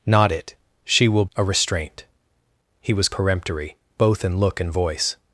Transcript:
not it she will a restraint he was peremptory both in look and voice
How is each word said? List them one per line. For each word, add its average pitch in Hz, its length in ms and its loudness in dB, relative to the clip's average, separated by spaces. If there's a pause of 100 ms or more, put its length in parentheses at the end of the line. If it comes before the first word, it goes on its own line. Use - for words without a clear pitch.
not 107 260 4
it - 240 -8 (280)
she - 240 2
will 104 180 2 (100)
a 104 80 0
restraint 95 640 -4 (760)
he 117 120 -2
was 98 160 0
peremptory 87 680 -2 (200)
both 110 260 2
in 92 140 -2
look 98 220 0
and 87 120 -2
voice 80 460 -2 (180)